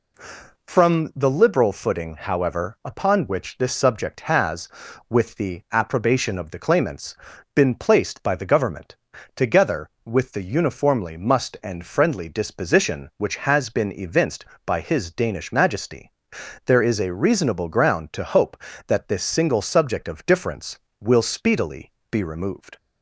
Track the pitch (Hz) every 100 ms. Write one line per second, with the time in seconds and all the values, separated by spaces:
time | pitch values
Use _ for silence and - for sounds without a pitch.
0 | _ _ - - - _ - - 170 165
1 | 156 - 135 143 226 160 110 - 113 87
2 | 82 80 - 90 87 85 92 - - -
3 | 196 202 101 95 - - 127 - 131 110
4 | 82 - - 156 90 87 - - - -
5 | _ 117 110 - 98 87 _ 113 107 127
6 | 113 131 - 92 80 - - 175 98 71
7 | - - - - _ - 135 117 - 208
8 | 92 - 107 95 92 147 120 73 - -
9 | _ - - - 123 170 196 80 76 _
10 | - 123 127 104 90 135 156 - 143 131
11 | 85 80 101 135 - - 101 87 - -
12 | 165 104 82 107 104 - 90 175 190 76
13 | 69 _ 101 - - 147 123 120 104 82
14 | 92 110 139 - - - - 87 - 156
15 | 85 - 117 90 - 123 175 101 - 71
16 | - _ _ - - - - 127 113 107
17 | 92 90 175 220 143 90 85 104 151 90
18 | 78 - 87 - - - - - - 104
19 | _ 101 - - 160 117 - 170 147 101
20 | - 80 - 180 95 71 - - _ _
21 | 104 120 110 - 226 196 85 67 - _
22 | _ 110 87 80 98 - - - _ _